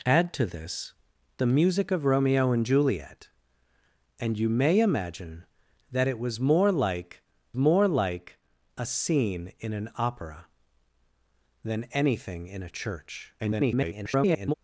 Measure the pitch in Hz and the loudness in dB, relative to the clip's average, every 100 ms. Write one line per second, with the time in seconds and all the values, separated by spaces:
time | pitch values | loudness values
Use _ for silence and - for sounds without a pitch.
0 | - 147 175 - 104 82 80 - - _ | 4 4 2 -2 -4 -4 -10 -12 -12 _
1 | _ _ _ - 120 135 180 180 190 180 | _ _ _ -2 2 4 4 2 -2 0
2 | 139 135 135 135 131 120 113 135 143 90 | 2 2 4 2 2 2 2 2 2 -2
3 | 69 - - _ _ _ _ _ _ _ | -6 -20 -20 _ _ _ _ _ _ _
4 | _ _ 117 107 110 117 143 196 226 127 | _ _ -4 0 0 2 2 2 2 0
5 | 87 - 85 82 - _ _ _ _ 127 | -4 -10 -12 -14 -18 _ _ _ _ -2
6 | 131 113 123 113 135 160 202 175 104 90 | -2 -2 -6 -2 2 4 4 2 0 -2
7 | 87 - _ _ _ 123 143 180 202 143 | -8 -20 _ _ _ 0 4 4 4 2
8 | 95 87 - _ _ _ _ - 120 - | 0 -2 -10 _ _ _ _ -8 -6 -4
9 | - 156 110 90 85 _ 110 107 107 - | 0 2 2 -2 -8 _ -6 -4 -6 -2
10 | 120 123 82 78 - _ _ _ _ _ | -2 -2 -12 -12 -20 _ _ _ _ _
11 | _ _ _ _ _ _ 110 110 120 143 | _ _ _ _ _ _ -6 -6 -4 0
12 | 147 123 - 85 87 98 90 - 110 85 | 0 0 -4 -10 -10 -10 -10 -8 -8 -8
13 | - - - _ 110 107 135 120 85 101 | -12 -16 -18 _ -2 0 0 0 -2 -6
14 | 101 135 185 156 98 151 | -2 0 2 0 -2 -4